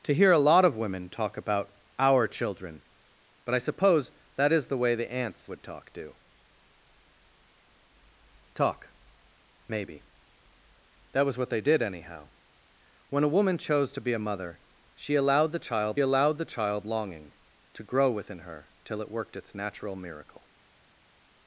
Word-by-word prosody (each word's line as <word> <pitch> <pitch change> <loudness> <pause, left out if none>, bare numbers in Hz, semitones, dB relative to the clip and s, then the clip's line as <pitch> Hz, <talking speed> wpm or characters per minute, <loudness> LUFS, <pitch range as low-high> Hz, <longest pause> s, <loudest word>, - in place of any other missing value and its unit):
To 145 - +1
hear 195 +2 +7
a 170 - +7
lot 155 +6 +7
of 175 - +4
women 95 -5 -5
talk 110 +2 -5
about 100 -1 -2 0.3
"our 135 -3 +5
children"! 95 -6 -6 0.6
But 120 - -3
I 125 - +4
suppose 160 +2 +2 0.2
that 145 +2 +3
is 160 -5 +3
the 135 - -3
way 120 -1 +2
the 120 0 -5
ants 125 -2 -5
would - - -12
talk - - -14
do - - -12 2.4
talk, - - -2 0.8
maybe. 105 -3 -6 1.1
That 140 +1 +3
was 135 -3 -2
what 125 -1 -3
they 110 - 0
did, 150 +1 +3
anyhow. 85 -7 -8 0.8
When 145 +1 +1
a 150 +2 +2
woman 190 -4 +3
chose 140 -3 0
to 135 - -7
be 125 -1 -1
a - - -2
mother, 95 -6 -6 0.3
she 145 - -4
allowed 145 +3 +4
the 170 - -5
child 105 +3 -1
allowed 140 +2 +3
the 165 - -6
child 105 -2 -3
longing 95 -10 -6 0.4
to - - -13
grow 135 +1 +2
within 105 -6 -6
her 80 -4 -15
till - - -6
it - - -8
worked - - -7
its - - -13
natural 100 -1 -7
miracle. 85 -5 -14
120 Hz, 155 wpm, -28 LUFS, 100-145 Hz, 2.4 s, hear